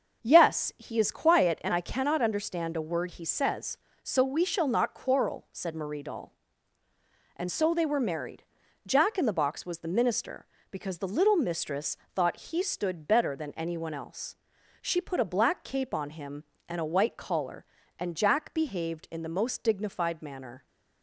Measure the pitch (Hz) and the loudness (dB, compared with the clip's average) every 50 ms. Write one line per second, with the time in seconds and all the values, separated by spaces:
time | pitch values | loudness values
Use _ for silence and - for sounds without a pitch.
0 | _ _ _ _ - 220 285 339 277 135 - - - - - _ - - 220 226 | _ _ _ _ 2 8 10 10 10 8 6 2 0 0 -4 _ -14 -2 0 2
1 | 208 - - - - 311 349 302 190 170 165 - - 180 180 175 175 - - 254 | 2 2 0 2 4 6 6 6 4 4 2 0 -2 -2 -2 -2 -2 -2 -4 -2
2 | 262 285 311 302 247 226 202 208 - - - 175 170 165 160 160 156 156 170 170 | 0 0 2 2 0 0 0 -2 -4 -4 -4 -4 -4 -2 -2 -4 -4 -2 -2 -2
3 | 175 175 - - 165 - - - 285 220 135 107 - - - _ _ _ _ _ | -2 -2 -6 -6 -4 -2 0 0 0 0 -2 -4 -6 -8 -10 _ _ _ _ _
4 | _ - - 269 269 262 269 311 359 - - 415 330 277 233 180 202 - _ - | _ 2 4 4 4 2 2 0 0 0 0 0 0 2 2 2 0 0 _ -6
5 | - 262 262 277 233 165 - - _ _ _ - - 175 156 160 151 147 151 147 | 0 2 2 2 2 0 -2 -8 _ _ _ -6 -6 -4 -4 -4 -6 -6 -6 -6
6 | 143 139 120 104 107 - _ _ _ _ _ _ _ _ _ _ _ _ _ _ | -8 -8 -10 -10 -10 -14 _ _ _ _ _ _ _ _ _ _ _ _ _ _
7 | _ _ _ _ _ _ _ - 180 180 - - 311 330 339 330 330 285 294 285 | _ _ _ _ _ _ _ -6 -4 -4 0 2 2 2 2 2 0 0 0 0
8 | 254 202 165 151 127 113 92 - _ _ _ _ _ _ _ _ _ - - 269 | 0 0 -2 -2 -4 -8 -10 -14 _ _ _ _ _ _ _ _ _ 2 4 4
9 | 320 427 - - 294 233 175 160 147 143 - - - 175 170 - - 165 175 226 | 4 4 2 0 0 0 2 2 0 0 -2 -4 -8 -8 -8 -6 -4 -2 0 2
10 | 247 247 220 - - - 69 - - _ _ _ _ _ - 190 - 196 180 165 | 2 2 2 0 -4 -6 -14 -14 -16 _ _ _ _ _ -12 -8 -6 -6 -4 -4
11 | 202 180 196 269 392 427 427 359 247 180 165 - - - 143 143 151 - - _ | -4 -2 0 4 4 4 4 4 2 0 0 -2 -2 -2 -2 -4 -4 -4 -6 _
12 | _ _ _ - 175 175 - - - - - 330 381 - - - 208 185 180 160 | _ _ _ 2 2 2 0 -2 -12 -6 -4 -2 0 0 0 0 0 -2 -2 -4
13 | 151 - 208 233 202 156 139 139 151 147 - - 160 170 175 165 165 160 156 139 | 0 2 2 2 4 0 -4 -4 -8 -8 -6 -6 -4 -4 -4 -4 -4 -6 -6 -8
14 | 123 - - - - - - _ _ _ _ _ _ _ _ _ - - - 349 | -8 -10 -10 -10 -12 -12 -12 _ _ _ _ _ _ _ _ _ -6 -2 -2 -2
15 | - - 370 311 220 160 180 190 220 285 370 - _ - - 269 262 262 - 156 | -2 -2 0 0 0 0 2 2 2 2 0 -2 _ -6 -4 -4 -4 -2 -4 -6
16 | 147 147 151 160 143 139 143 147 - _ _ _ _ - 170 175 160 156 165 185 | -6 -6 -8 -10 -10 -8 -8 -10 -12 _ _ _ _ -8 -4 -4 -4 0 2 2
17 | 208 240 - - - - 180 156 139 127 - - - _ _ _ _ _ _ - | 2 2 -2 -10 -6 -4 -4 -2 -2 -6 -10 -14 -18 _ _ _ _ _ _ -6
18 | 180 180 165 - 208 202 240 - - - _ 320 320 269 190 180 165 165 165 156 | -6 -6 -2 2 2 2 2 2 -2 -6 _ -4 -4 -2 -2 -4 -4 -4 -4 -6
19 | - _ - 165 165 160 165 180 220 254 - - _ 233 214 185 208 202 - - | -10 _ -8 -6 -6 -4 -2 -2 0 0 -2 0 _ 0 0 0 -4 -8 -4 -2
20 | 170 170 170 156 156 147 139 135 131 123 123 135 _ _ _ _ _ _ _ _ | -2 -2 -2 -6 -8 -10 -10 -10 -10 -12 -12 -14 _ _ _ _ _ _ _ _